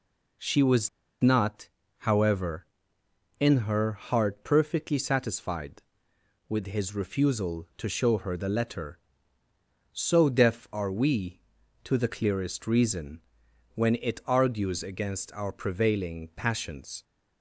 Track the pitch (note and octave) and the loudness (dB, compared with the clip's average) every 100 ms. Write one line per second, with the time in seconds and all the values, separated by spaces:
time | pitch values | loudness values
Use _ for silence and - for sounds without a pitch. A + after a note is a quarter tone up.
0 | _ _ _ _ - D3 C3+ B2 A2 _ | _ _ _ _ -2 2 4 2 0 _
1 | _ _ B2 C3 G#2 - - _ _ _ | _ _ 4 4 2 -4 -20 _ _ _
2 | - G#2 G#2+ G2 F2 D#2+ _ _ _ _ | 0 2 4 2 -2 -6 _ _ _ _
3 | _ _ _ _ C#3+ C#3 G#2 G#2+ A2 G#2 | _ _ _ _ 4 4 2 0 0 -4
4 | - A#2+ G#2+ - - D3 D3+ - - C#3+ | -2 0 0 -2 2 2 2 -4 -2 -4
5 | - C3+ A#2 - - E2+ D2 - _ _ | 0 -2 -2 -8 -6 -6 -8 -14 _ _
6 | _ _ _ _ _ G#2+ G2 G#2 F#2+ G2+ | _ _ _ _ _ -4 -2 -4 -2 -4
7 | F#2 - C#3+ A#2 F#2 E2 E2 - G#2+ - | -4 0 0 2 -4 -6 -10 -8 -6 0
8 | B2 A2 F#2+ F2+ G2 G#2+ A#2+ - D2 - | 2 2 -2 -4 -2 -2 -2 -6 -10 -12
9 | _ _ _ _ _ _ _ _ _ - | _ _ _ _ _ _ _ _ _ -8
10 | - E3+ D3+ B2+ A#2+ A2+ - G#2 G2+ G2 | 0 4 4 6 4 4 -12 -6 -4 0
11 | C#3+ B2 F2+ - _ _ _ _ - B2+ | 0 0 -4 -10 _ _ _ _ -2 -2
12 | A#2 - A2 G2 F2+ - - A#2 A#2 F2+ | -2 0 0 0 -4 -6 0 2 2 0
13 | D2 D#2+ _ _ _ _ _ - A2+ A#2 | -8 -14 _ _ _ _ _ 0 0 2
14 | B2+ - - B2+ C3 A2 G2 F2+ F#2+ F#2+ | -2 -6 0 2 2 0 -2 -2 -6 -4
15 | G2+ F#2+ - - G2+ - G#2 F#2 A2 G#2 | -4 -4 -8 -8 -8 -4 -6 0 2 2
16 | F2+ E2 D#2+ - A#2+ A2+ - C#2+ A1+ - | -2 -6 -10 -4 -4 -4 -8 -12 -14 -18
17 | _ _ _ _ | _ _ _ _